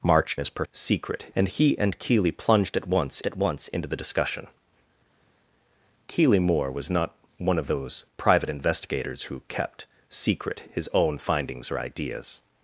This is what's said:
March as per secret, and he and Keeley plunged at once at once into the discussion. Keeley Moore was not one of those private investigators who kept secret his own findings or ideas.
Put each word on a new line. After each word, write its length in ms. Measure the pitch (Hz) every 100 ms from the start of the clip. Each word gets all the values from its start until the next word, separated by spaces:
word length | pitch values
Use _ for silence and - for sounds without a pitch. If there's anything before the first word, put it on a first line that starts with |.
March 360 | 87 80 - -
as 100 | 71
per 160 | - 78
secret, 540 | - - 101 - - -
and 140 | - 98
he 300 | - 151 -
and 200 | 101 -
Keeley 320 | - 117 87
plunged 460 | - - 107 95 -
at 120 | 90
once 320 | 95 71 - 98
at 120 | 95
once 300 | 95 73 -
into 200 | 90 76
the 80 | 80
discussion. 500 | - - 71 - - _ _ _ _ _ _ _ _ _ _ _ _ _ _ _ -
Keeley 320 | - 151 98
Moore 320 | 90 80 69
was 200 | 67 71
not 220 | 87 82 _ _ _
one 220 | 90 87
of 80 | 76
those 380 | 73 65 - - -
private 320 | - 90 73
investigators 760 | 71 80 82 - 69 - 62
who 180 | - 69 _
kept 380 | - - - - _ _
secret 540 | - - 92 - - -
his 180 | - 80
own 260 | 98 80 73
findings 520 | - 76 67 64 -
or 80 | 67
ideas. 600 | 62 - 69 57 - - _ _